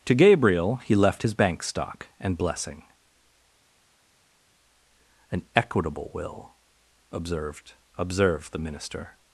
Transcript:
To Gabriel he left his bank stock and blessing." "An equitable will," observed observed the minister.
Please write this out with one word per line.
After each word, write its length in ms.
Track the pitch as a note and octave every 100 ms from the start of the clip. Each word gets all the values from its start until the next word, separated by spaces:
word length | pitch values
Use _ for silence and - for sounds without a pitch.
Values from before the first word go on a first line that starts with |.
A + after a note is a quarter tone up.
To 100 | -
Gabriel 600 | B2 F#3+ F#3 A#2 F2 F2+ B2
he 180 | -
left 280 | G#2 G2 -
his 120 | A#2
bank 320 | G#2+ G2+ D#2+
stock 460 | - - D2 - - _
and 180 | G2+ E2+
blessing." 480 | F2 - - C#2+ _ _ _ _ _ _ _ _ _ _ _ _ _ _ _ _ _ _ _ _ _ _ _ _ _
"An 140 | F2+ - B2+
equitable 540 | - G#2 D#2+ D2 -
will," 420 | - E2 - - _ _ _ _ _ _
observed 640 | - E2 E2 D2+ D2 - _ _ -
observed 560 | F2+ F#2 G2 D2+ -
the 60 | E2
minister. 600 | D#2+ D2 - - - _ _